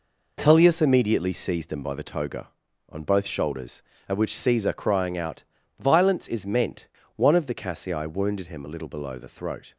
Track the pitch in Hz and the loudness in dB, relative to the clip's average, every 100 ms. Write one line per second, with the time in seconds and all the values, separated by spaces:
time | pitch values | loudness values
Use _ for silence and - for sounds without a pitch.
0 | _ _ _ - 147 160 175 165 147 131 | _ _ _ 2 6 8 8 6 4 4
1 | 107 104 90 87 - 87 76 73 67 69 | 4 2 0 -4 -2 -4 -4 -6 -6 -6
2 | 76 78 73 65 52 _ _ _ _ 80 | -6 -6 -4 -6 -12 _ _ _ _ -10
3 | 76 98 98 - 78 65 62 - _ _ | 0 0 0 -4 -4 -4 -10 -14 _ _
4 | - 98 107 - 127 120 98 - 110 98 | -6 -2 0 0 0 2 0 -2 -2 0
5 | 90 87 82 - _ _ _ _ 131 160 | 0 -4 -6 -8 _ _ _ _ 4 4
6 | 190 185 - 117 98 117 101 - - _ | 4 0 -4 -6 -2 0 -2 -6 -20 _
7 | _ - 127 170 139 120 98 82 92 80 | _ 0 2 2 0 -8 -6 -8 -4 -4
8 | 78 85 101 101 82 80 71 80 78 73 | -4 -2 -2 -2 -8 -10 -10 -10 -8 -8
9 | 69 64 60 - 87 62 - | -8 -8 -14 -8 -8 -8 -12